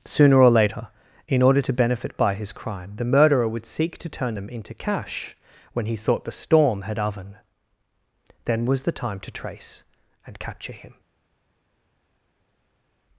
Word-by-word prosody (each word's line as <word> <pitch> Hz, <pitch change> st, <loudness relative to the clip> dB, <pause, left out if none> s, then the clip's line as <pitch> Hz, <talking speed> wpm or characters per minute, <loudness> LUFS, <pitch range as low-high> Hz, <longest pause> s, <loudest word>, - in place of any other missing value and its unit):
Sooner 140 Hz, -3 st, +6 dB
or 125 Hz, -, +10 dB
later, 110 Hz, -3 st, +2 dB, 0.4 s
in 130 Hz, -1 st, +2 dB
order 135 Hz, +2 st, +6 dB
to 135 Hz, -1 st, -1 dB
benefit 125 Hz, -1 st, -1 dB
by 100 Hz, -, +2 dB
his 105 Hz, 0 st, -5 dB
crime, 100 Hz, -2 st, -9 dB
the 120 Hz, -, -4 dB
murderer 135 Hz, -2 st, +5 dB
would 115 Hz, 0 st, -7 dB
seek 165 Hz, +1 st, -1 dB
to 165 Hz, -, -8 dB
turn 125 Hz, -6 st, -4 dB
them 100 Hz, -1 st, -8 dB
into 115 Hz, -4 st, -9 dB
cash -, -, -5 dB, 0.4 s
when 120 Hz, -3 st, -3 dB
he 115 Hz, 0 st, -3 dB
thought 115 Hz, +3 st, -1 dB
the -, -, -6 dB
storm 140 Hz, -11 st, +3 dB
had 110 Hz, +2 st, -6 dB
oven 100 Hz, -2 st, -5 dB, 1.1 s
Then 115 Hz, 0 st, -1 dB
was 135 Hz, +1 st, 0 dB
the 170 Hz, -, -1 dB
time 100 Hz, -5 st, -6 dB
to -, -, -11 dB
trace -, -, -6 dB, 0.4 s
and -, -, -15 dB
capture -, -, -9 dB
him. -, -, -18 dB
120 Hz, 160 wpm, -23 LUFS, 105-135 Hz, 1.1 s, or